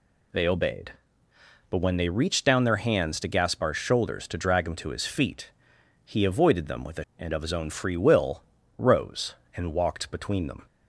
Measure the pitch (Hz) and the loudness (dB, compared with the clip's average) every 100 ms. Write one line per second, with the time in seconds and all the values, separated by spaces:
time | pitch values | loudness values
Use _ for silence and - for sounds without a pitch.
0 | _ _ _ 95 85 92 82 50 - - | _ _ _ 0 0 2 0 -4 -14 -18
1 | _ _ _ _ - _ _ 92 92 90 | _ _ _ _ -20 _ _ 0 2 2
2 | 87 95 180 - - 127 120 104 113 104 | 0 0 0 2 4 4 4 2 2 0
3 | 80 - 90 95 87 - 80 76 - 123 | 0 -2 -2 0 0 0 -2 -4 0 0
4 | 92 50 - 87 92 90 85 82 78 60 | 0 -6 -8 -4 2 2 0 -6 -8 -6
5 | - - 120 - - _ _ _ _ _ | -6 -2 -2 -2 -18 _ _ _ _ _
6 | - 113 98 98 175 87 73 62 65 82 | -6 0 2 4 4 4 -2 -8 -8 -10
7 | 78 - 85 80 80 85 80 - 98 87 | -12 -10 -4 -4 -2 -4 -4 -6 -4 2
8 | 117 127 67 71 _ _ _ - 120 92 | 4 4 2 -8 _ _ _ -2 4 4
9 | - - - - _ - 87 80 85 - | 2 -8 -10 -12 _ -6 -4 0 -2 -2
10 | - - - 98 78 - - _ | -10 -8 -4 -4 -4 -8 -20 _